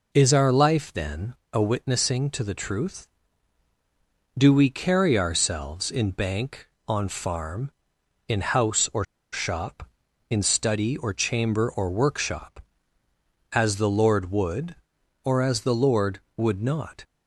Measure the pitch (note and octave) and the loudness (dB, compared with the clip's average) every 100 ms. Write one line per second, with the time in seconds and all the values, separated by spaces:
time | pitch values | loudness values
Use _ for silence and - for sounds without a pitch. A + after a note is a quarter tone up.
0 | _ C#3+ C3 C#3 C3+ B2+ D3 D#3+ - - | _ 4 6 6 4 6 4 2 -2 -8
1 | D2+ D2+ G#2+ - _ A2+ G#2 B2+ - B2 | -6 -6 -8 -10 _ 0 2 0 0 -2
2 | - B2 C#3+ - G2+ F#2 - G2+ F3+ - | 0 -2 -2 -4 -6 -6 -4 -4 -4 -8
3 | - _ _ _ _ _ _ _ _ _ | -20 _ _ _ _ _ _ _ _ _
4 | _ _ _ - C#3 C#3 C#3 - - F#3 | _ _ _ 4 6 8 4 2 0 2
5 | F#3+ A2 F2 D#2+ - E2+ C#2+ F2 - C3+ | 4 2 2 0 -2 -4 -8 -8 -6 -2
6 | G#2 F#2 F#2+ F#2+ C3+ - - _ - G#2 | -2 -2 -4 -4 -6 -10 -20 _ -4 -4
7 | G2 - F#2 E2+ D#2+ F#2+ C#3 _ _ _ | -4 -6 -6 -6 -6 -8 -10 _ _ _
8 | _ _ - G#2 - C3 A2 - - A2+ | _ _ -6 -4 0 0 0 0 -2 -2
9 | F#2+ _ _ - - E2+ G2 - - _ | -6 _ _ -8 -6 -6 -8 -12 -20 _
10 | _ _ _ A2 F#2+ - A2+ G#2+ G#2+ C#3+ | _ _ _ -2 0 0 -2 -2 -2 -4
11 | A#2 - - A#2+ A2+ G2+ E2 - F#2 F#2+ | -6 -4 -4 -2 0 0 -2 -2 -4 0
12 | C#3+ - - D#2 - - _ _ _ _ | 0 0 -6 -8 -12 -20 _ _ _ _
13 | _ _ _ _ _ A#2 A2+ G2+ G#2 G2+ | _ _ _ _ _ 0 2 2 0 4
14 | A2 G#2 F2+ G2+ F2+ F#2+ E3+ - _ _ | 4 2 0 -2 -2 -4 -8 -14 _ _
15 | _ _ C3+ B2+ C3 A#2+ C3 A#2 C3+ A2+ | _ _ -2 0 0 -2 0 2 2 2
16 | G2+ G2 _ - A2+ G2 A#2 D3+ - - | 0 -4 _ -2 -2 0 -2 -4 -8 -14
17 | - _ | -20 _